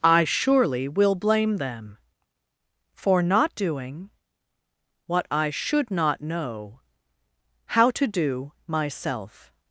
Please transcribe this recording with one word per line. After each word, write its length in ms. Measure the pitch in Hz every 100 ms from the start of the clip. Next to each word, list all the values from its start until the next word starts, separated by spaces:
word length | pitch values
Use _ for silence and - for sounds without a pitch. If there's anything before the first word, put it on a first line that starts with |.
I 200 | 165 165
surely 640 | 160 - - 269 190 127 135
will 280 | 160 202
blame 420 | 190 208 214 220 202
them 400 | 135 113 107 101 _ _ _ _ _ _ _ _ _
for 280 | _ 202 185
not 300 | 175 196 320
doing 560 | - 190 139 127 147 196 _ _ _ _ _ _ _ _ _ -
what 180 | 175 -
I 180 | 151 151
should 400 | - - 294 254
not 320 | 180 156 143
know 600 | 151 170 139 110 104 117 _ _ _ _ _ _ _ _ _
how 240 | 233 240
to 160 | - 262
do 460 | 185 151 127 143 _ -
myself. 840 | 160 147 - 165 120 98 - - _ _